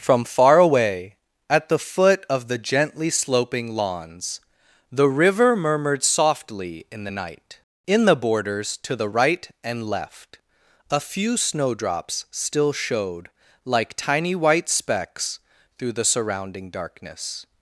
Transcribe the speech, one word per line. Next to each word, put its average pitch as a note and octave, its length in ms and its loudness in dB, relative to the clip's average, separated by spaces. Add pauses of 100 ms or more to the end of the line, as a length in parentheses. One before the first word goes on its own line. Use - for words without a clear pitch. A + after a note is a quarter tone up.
From A#2+ 240 4
far C3 320 6
away, A2+ 600 2 (300)
at D#3 220 2
the D#3+ 80 2
foot F#3+ 500 2
of B2+ 200 -2
the A#2+ 100 -4
gently D3+ 540 -2
sloping B2 600 0
lawns, F2+ 720 -6 (500)
the C#3 160 4
river F#3+ 480 4
murmured D3+ 480 -2
softly G2 880 -2
in A2 120 -14
the G2+ 80 -8
night; F#2+ 500 -12 (260)
in A3 200 4
the F3 100 8
borders G#2 600 -2
to - 180 -6
the G#2+ 140 -4
right B2+ 420 0 (140)
and A#2 260 -6
left - 480 -8 (540)
a C#3+ 80 0
few A3 360 -4
snowdrops A2 920 -4
still D3 420 -2
showed F#2+ 580 -4 (360)
like A#2+ 300 0
tiny E3 400 -2
white D#3+ 340 2
specks - 680 -4 (400)
through A#2+ 140 -6
the A2 120 -4
surrounding G2 640 -4
darkness. - 800 -12 (140)